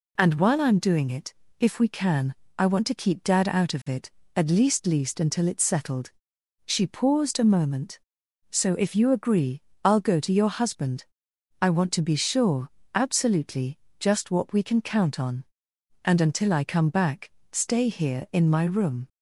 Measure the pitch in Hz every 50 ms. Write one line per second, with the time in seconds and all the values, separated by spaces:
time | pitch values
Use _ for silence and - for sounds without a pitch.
0 | _ _ _ - 190 175 156 147 180 220 277 311 302 262 214 180 - 202 175 156
1 | 139 127 123 143 - - _ - - - - _ 233 220 - - 233 214 - -
2 | 190 190 160 139 131 135 - _ - - _ - 190 190 190 190 226 - 269 -
3 | - 196 165 - _ - 185 190 190 196 - 185 180 160 - 139 - - 131 131
4 | - - _ - - - _ 185 165 151 170 190 254 277 - - - 185 160 147
5 | 135 131 - - 160 151 - 180 175 175 - - - - 190 151 - - 135 131
6 | 127 - _ _ _ _ _ _ _ _ _ _ _ - - - 196 - - -
7 | 247 269 285 302 302 269 - - 233 220 202 180 156 143 139 131 143 - - -
8 | _ _ _ _ _ _ _ _ _ _ - - - 196 175 170 202 175 - 202
9 | 233 262 269 208 - 240 220 180 139 127 127 147 _ _ - _ - 190 214 220
10 | - 226 180 156 - - 190 202 214 214 - - 240 214 - - 143 131 127 131
11 | - _ _ _ _ _ _ _ _ _ _ _ 190 185 170 170 185 180 - -
12 | 156 165 156 143 - - - 262 247 196 147 127 127 - _ - - _ - 196
13 | 254 262 - - - 247 208 160 143 - - 131 131 127 151 _ _ - _ _
14 | - 196 208 - - - 180 175 - - - 208 190 - 233 233 - - - 220
15 | 185 151 - - 131 127 127 131 - _ _ _ _ _ _ _ _ _ _ _
16 | - 185 180 170 165 156 147 - 208 208 180 147 139 - - 170 160 156 - 185
17 | 185 156 135 - - - _ - - _ - - - - 233 233 254 240 - -
18 | 165 139 127 127 - _ - 180 165 160 156 160 170 170 180 220 208 151 123 123
19 | 127 _ _ _